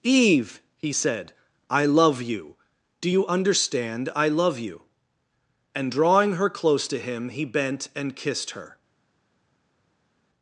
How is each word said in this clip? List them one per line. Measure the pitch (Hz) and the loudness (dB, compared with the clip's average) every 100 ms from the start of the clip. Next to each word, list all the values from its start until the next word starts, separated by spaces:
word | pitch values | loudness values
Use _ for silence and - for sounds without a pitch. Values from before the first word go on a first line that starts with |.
"Eve," | 240 262 226 151 104 - _ _ | 4 6 6 4 2 -12 _ _
he | 156 | -6
said, | 135 147 110 87 _ _ _ _ | -2 -2 -4 -10 _ _ _ _
"I | 135 | 0
love | 147 151 160 127 | 4 6 6 4
you. | 120 107 73 - _ _ _ _ | -4 -6 -8 -20 _ _ _ _
Do | 175 | 0
you | 190 190 | 0 0
understand | 180 190 185 - 131 117 113 131 | 0 0 0 -2 -4 -4 -6 -6
I | 147 151 | -2 0
love | 151 180 127 | 2 0 -2
you." | 110 80 _ _ _ _ _ _ _ _ _ | -10 -12 _ _ _ _ _ _ _ _ _
And | 139 131 | -6 -4
drawing | 123 165 190 208 | 2 4 4 2
her | 175 196 | 0 -4
close | - 160 139 - | 0 0 0 -2
to | 135 | -8
him | 113 117 120 | -6 -8 -8
he | 113 | -8
bent | 147 147 135 135 - | -4 -4 -4 -6 -10
and | - 143 131 | -8 -8 -6
kissed | 143 120 - | -6 -6 -10
her. | 101 80 - _ _ _ _ _ _ _ _ _ _ _ _ _ _ _ _ | -14 -18 -20 _ _ _ _ _ _ _ _ _ _ _ _ _ _ _ _